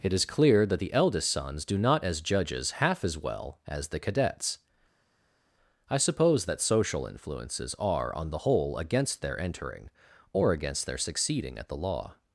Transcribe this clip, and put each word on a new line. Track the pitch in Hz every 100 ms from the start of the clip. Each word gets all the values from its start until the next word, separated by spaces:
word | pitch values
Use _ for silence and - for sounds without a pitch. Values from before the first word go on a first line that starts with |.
It | 98
is | 92
clear | - - 151 104
that | 104 92
the | 95
eldest | 135 120 85 -
sons | - 69 73
do | - 98
not | 117 151
as | 92 78
judges | 80 98 80 64 64
half | - 151 185
as | 92 80
well | 64 52 57 - -
as | 73 76
the | 82
cadets. | - 101 123 - - - _ _ _ _ _ _ _ _ _ _ _ _ _
I | 139
suppose | - - 165 143
that | 85 76
social | - 110 101 78 55
influences | 50 - 65 60 - 67 -
are, | 104 78 60
on | - 80
the | 78
whole, | 135 113 71 71
against | 82 123 139 -
their | 71 65
entering, | 90 - 65 50 52 _ - - _
or | - 151
against | 78 73 71 -
their | -
succeeding | - 80 - 151 67 57
at | -
the | 73
law. | 92 69 50 - _